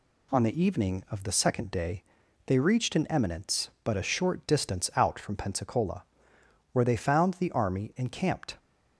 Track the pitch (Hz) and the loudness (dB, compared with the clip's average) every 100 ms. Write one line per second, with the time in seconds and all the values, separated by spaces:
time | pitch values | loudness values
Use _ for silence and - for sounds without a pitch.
0 | _ _ _ 135 117 151 190 180 95 92 | _ _ _ 2 2 2 2 2 0 -2
1 | - 101 98 - 170 - 98 92 85 90 | -6 -8 -2 2 0 0 -4 -4 -2 -6
2 | _ _ _ _ - 131 151 233 - - | _ _ _ _ 2 4 4 2 2 0
3 | - 156 95 82 - - - _ - 98 | 0 0 0 -4 -4 -4 -6 _ -2 -2
4 | - - 180 - - 151 - 92 - - | -2 -2 -2 -2 0 0 0 -4 -2 2
5 | 98 - - 101 - - - 123 98 92 | 2 0 -8 -6 -6 -6 -4 -2 -2 -4
6 | _ _ _ _ _ _ _ 127 123 117 | _ _ _ _ _ _ _ 0 2 2
7 | - 147 185 180 180 131 98 92 107 - | 2 4 2 0 -2 0 0 -2 -6 -6
8 | 127 - 185 - - - _ _ _ | -6 -2 -2 -2 -8 -16 _ _ _